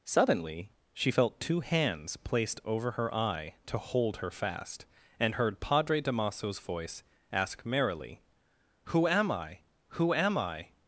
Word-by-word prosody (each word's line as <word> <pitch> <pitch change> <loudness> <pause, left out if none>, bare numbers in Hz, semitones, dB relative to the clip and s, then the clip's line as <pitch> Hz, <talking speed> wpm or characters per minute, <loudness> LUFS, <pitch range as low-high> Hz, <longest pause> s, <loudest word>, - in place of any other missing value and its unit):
Suddenly 85 +5 +2 0.2
she 130 - +2
felt 125 -2 +3
two 170 +1 +1
hands 125 - 0
placed 110 -2 -1
over 110 +3 -1
her 115 -1 -2
eye 105 -9 -2
to - - -3
hold 115 -4 0
her - - -5
fast - - -6 0.3
and 110 -1 +3
heard 110 -4 0
Padre 155 +1 +3
Damaso's 110 -6 -2
voice 85 -1 -7 0.3
ask 95 0 -1
merrily, 120 - -1 0.6
"Who 165 +1 +4
am 200 +4 +4
I? - - -5 0.3
Who 170 0 +3
am 200 +3 +3
I?" - - -3
115 Hz, 145 wpm, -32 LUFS, 100-150 Hz, 0.6 s, Who